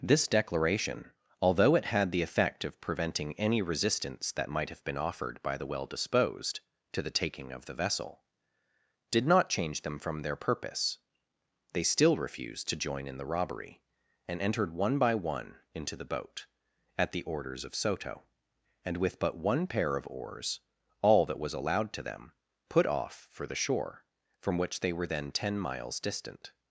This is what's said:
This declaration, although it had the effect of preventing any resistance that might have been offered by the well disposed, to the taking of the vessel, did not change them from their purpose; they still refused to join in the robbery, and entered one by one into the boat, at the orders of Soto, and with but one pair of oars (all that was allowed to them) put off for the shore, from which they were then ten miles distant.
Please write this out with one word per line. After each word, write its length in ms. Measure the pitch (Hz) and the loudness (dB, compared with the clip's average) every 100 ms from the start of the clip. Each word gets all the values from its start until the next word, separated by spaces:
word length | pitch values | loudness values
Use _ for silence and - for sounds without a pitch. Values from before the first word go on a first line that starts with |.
This 240 | 95 151 - | 6 4 6
declaration, 840 | 107 - 82 80 104 - 57 - _ _ _ | 2 4 2 4 2 0 -6 -12 _ _ _
although 320 | 92 90 113 | 4 8 6
it 100 | 160 | 6
had 260 | - 107 98 | 4 2 2
the 120 | 90 | 0
effect 400 | 82 - 90 - | 2 2 2 0
of 160 | 78 - | -8 -6
preventing 560 | - 85 85 - 73 - | -4 -2 -2 -2 -6 0
any 240 | 107 113 | 0 2
resistance 680 | 85 80 101 - 71 64 - | 0 0 0 0 -4 -6 -6
that 180 | - - | -4 -2
might 200 | 76 73 | -2 -2
have 140 | 73 | -6
been 140 | - 71 | -6 -2
offered 420 | 78 - 62 58 | -2 -2 -8 -4
by 140 | - 69 | -4 -4
the 80 | |
well 200 | 69 69 | -4 -6
disposed, 760 | 67 71 - 123 98 50 - - _ _ _ | -6 -6 0 2 2 0 -8 -8 _ _ _
to 100 | - | -4
the 80 | 76 | -2
taking 400 | - 82 - 65 | -2 -2 -4 -10
of 140 | 64 | -10
the 100 | - | -10
vessel, 480 | 67 95 - - - _ _ _ _ _ _ _ _ _ | -4 -2 -2 -6 -12 _ _ _ _ _ _ _ _ _
did 160 | 117 131 | 2 6
not 220 | 180 - | 6 6
change 340 | - 82 73 | 0 0 -2
them 160 | 80 73 | -6 -4
from 240 | 87 78 | -4 -4
their 120 | 73 | -4
purpose; 640 | 73 - 123 - - - - _ _ _ _ _ _ _ | -2 0 0 -2 -2 -4 -4 _ _ _ _ _ _ _
they 100 | 87 | -2
still 340 | 85 - 160 120 | 0 6 6 6
refused 500 | 67 - 58 55 - | -2 -6 -10 -8 -6
to 120 | 80 | -4
join 240 | 76 69 | -2 -4
in 140 | 69 65 | -6 -6
the 80 | 69 | -2
robbery, 520 | 85 90 55 50 - _ _ _ _ - | -2 -2 -4 -10 -16 _ _ _ _ -8
and 140 | 87 | -2
entered 320 | 98 113 92 | 0 2 0
one 240 | 82 101 139 | 0 0 4
by 160 | 123 | 2
one 440 | 113 80 69 52 - _ | 2 -2 -4 -8 -16 _
into 200 | 82 73 | -8 -6
the 140 | 73 - | -8 -6
boat, 380 | 69 - - - _ _ _ _ - | -6 -6 -16 -18 _ _ _ _ -2
at 140 | 90 | -2
the 100 | 92 | -2
orders 420 | - 78 65 65 | -4 -6 -6 -8
of 120 | 67 | -8
Soto, 480 | - 107 98 65 52 _ _ _ _ _ _ | -4 -2 -2 -6 -10 _ _ _ _ _ _
and 140 | 92 87 | -6 0
with 220 | 90 - | 0 2
but 180 | 87 80 | -2 0
one 300 | 87 135 180 | 0 0 0
pair 300 | 113 78 69 | 0 0 0
of 100 | 69 | -4
oars 540 | 65 55 52 - - _ _ _ _ | -10 -10 -8 -8 -8 _ _ _ _
(all 240 | 104 107 78 | 6 6 6
that 100 | 69 | 0
was 160 | 76 | -2
allowed 400 | 73 71 92 110 | -2 0 0 -2
to 100 | - | -6
them) 300 | 60 50 62 _ _ _ _ | -8 -10 -16 _ _ _ _
put 180 | 160 180 | 4 4
off 400 | 69 55 - - | 0 -2 -10 -20
for 160 | - | -10
the 80 | 69 | -6
shore, 500 | 67 - 123 - - _ _ _ _ | -2 0 0 -2 -10 _ _ _ _
from 180 | - 87 | 0 2
which 220 | 90 - | 0 0
they 140 | 92 | -2
were 120 | 85 | 0
then 240 | 85 78 71 | -2 -2 -4
ten 300 | - 101 104 | -4 -2 -2
miles 400 | 80 64 60 - | -2 -4 -6 -6
distant. 540 | 104 - - 50 - _ _ | -4 -6 -10 -14 -20 _ _